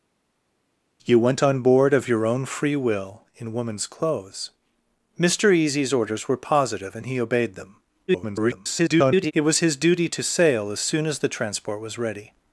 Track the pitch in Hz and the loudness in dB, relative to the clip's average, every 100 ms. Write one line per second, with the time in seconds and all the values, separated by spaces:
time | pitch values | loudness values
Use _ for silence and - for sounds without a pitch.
0 | _ _ _ _ _ _ _ _ _ _ | _ _ _ _ _ _ _ _ _ _
1 | - 117 120 135 143 135 123 127 139 139 | 2 4 4 2 2 2 4 4 4 2
2 | - 113 110 123 131 - 147 143 123 101 | 2 0 0 -2 -4 -4 -2 0 -2 -2
3 | 95 107 _ _ 113 113 117 104 - - | -6 -16 _ _ -8 -6 -6 -8 -10 -6
4 | 160 131 95 - - _ _ _ _ _ | -4 -4 -8 -14 -14 _ _ _ _ _
5 | _ - 175 - 214 175 156 139 131 131 | _ 0 0 4 4 4 2 0 0 0
6 | 104 110 - 123 - 147 127 104 95 110 | 0 -4 -4 -4 2 2 2 -4 -8 -12
7 | 117 127 113 123 117 92 - - _ _ | -6 -4 0 0 0 -6 -18 -20 _ _
8 | - 185 107 107 113 - - - 165 160 | -4 -2 -2 -2 -2 -2 -8 -2 2 4
9 | 135 185 156 156 151 156 165 139 165 175 | 4 4 0 0 2 2 0 2 2 2
10 | 165 - - - 165 117 104 104 - 160 | -2 -4 -4 2 2 2 -2 -6 -2 -2
11 | 156 139 131 - 110 95 - 104 110 107 | -2 -2 -4 -2 -6 -6 -8 -8 -10 -6
12 | 113 101 107 _ _ | -6 -6 -14 _ _